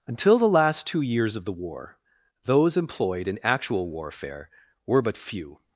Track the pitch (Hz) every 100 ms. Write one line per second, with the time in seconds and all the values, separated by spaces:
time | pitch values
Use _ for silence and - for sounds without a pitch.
0 | - 120 196 233 226 170 156 156 - 170
1 | 135 117 110 107 92 87 87 69 - _
2 | _ _ _ _ - 135 165 170 165 -
3 | 101 90 92 95 110 165 - 101 87 80
4 | 76 - 71 71 73 _ _ _ - 131
5 | 117 - - 98 73 73 _